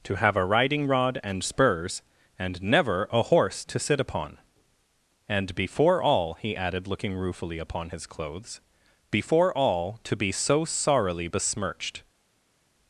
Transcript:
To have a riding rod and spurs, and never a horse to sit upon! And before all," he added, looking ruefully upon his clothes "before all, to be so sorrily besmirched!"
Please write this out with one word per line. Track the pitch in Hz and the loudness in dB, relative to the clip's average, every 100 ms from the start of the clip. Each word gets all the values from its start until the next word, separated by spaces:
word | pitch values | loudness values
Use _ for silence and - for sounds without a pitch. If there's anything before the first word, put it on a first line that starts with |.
To | - | -4
have | 92 107 | 4 4
a | 101 | 4
riding | 92 107 135 147 143 | 4 4 4 0 2
rod | 131 127 131 | 2 2 -2
and | 101 98 | -4 -4
spurs, | - - 135 85 90 - _ _ _ - | -4 4 4 4 -4 -8 _ _ _ -8
and | 92 87 | -6 -4
never | 95 156 135 90 104 | 2 2 4 0 0
a | 117 | 0
horse | - 170 101 - | 4 4 2 -2
to | - - | -8 -6
sit | - 147 | -2 -2
upon! | - 92 76 - _ _ _ _ _ _ _ _ - | 0 -4 -6 -12 _ _ _ _ _ _ _ _ -2
And | 101 95 | -2 -2
before | - 95 - 156 180 | -4 -4 2 2 4
all," | 147 120 82 | 2 2 0
he | - 110 | -6 -6
added, | - 90 92 95 | -4 -2 -4 -4
looking | 98 107 | -6 -4
ruefully | 92 92 85 87 82 | -4 -4 -6 -8 -8
upon | 80 87 85 | -8 -8 -8
his | 87 - | -12 -12
clothes | - 78 82 117 - _ _ _ _ _ | -10 -10 -10 -14 -18 _ _ _ _ _
"before | 107 - 160 180 - | -2 2 4 4 2
all, | 131 90 87 113 | 0 0 -4 -8
to | - 101 | -6 -2
be | 101 | -2
so | - - 147 | -2 0 0
sorrily | 165 - - 139 95 87 85 | 0 -2 2 2 2 -2 -2
besmirched!" | 95 - - 95 - - - _ _ _ _ _ _ _ _ | -2 -2 -2 -4 -6 -10 -10 _ _ _ _ _ _ _ _